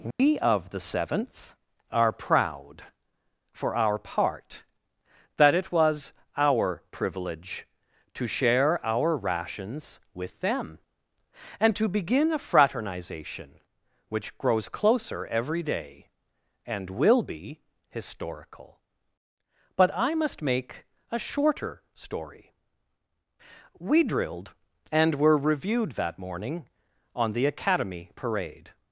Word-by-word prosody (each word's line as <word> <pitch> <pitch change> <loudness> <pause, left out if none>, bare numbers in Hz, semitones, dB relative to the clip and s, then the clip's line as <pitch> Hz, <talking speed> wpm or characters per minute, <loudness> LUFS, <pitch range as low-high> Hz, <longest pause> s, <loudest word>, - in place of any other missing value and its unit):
We 290 +4 +2
of 100 -6 +2
the 95 - -5
Seventh 90 - -3 0.4
are 115 -1 +4
proud, 70 -7 0 0.7
for - - -3
our 110 -2 +2
part, - - -3 0.7
that 145 -1 +8
it 185 +2 0
was 155 -4 +3 0.2
our 135 -11 +2
privilege 90 -1 -6 0.5
to - - -3
share 130 +7 +3
our 120 +9 +1
rations 100 - -5 0.2
with 90 0 -9
them, 225 +9 -2 0.8
and 225 -2 +4
to 220 - +2
begin 220 - +2
a 310 - +1
fraternization 100 - +1 0.5
which - - -5
grows 110 -2 +1
closer 225 +2 +1
every 145 +10 -1
day 155 - -6 0.6
and 100 -5 -5
will 220 - +5
be - - -9 0.3
historical. - - -10 1.0
But 185 -1 +7
I 250 - +1
must 315 -3 -1
make 130 -4 -2 0.3
a 235 - 0
shorter 290 +5 -1
story. - - -11 1.2
We 320 +3 +4
drilled - - -3 0.4
and 155 0 +4
were 155 +2 +6
reviewed 155 - 0
that 85 -6 -4
morning 95 - -7 0.4
on 115 -3 0
the 120 +3 +1
Academy 100 - -1
parade. - - -5
140 Hz, 110 wpm, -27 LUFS, -, 1.2 s, that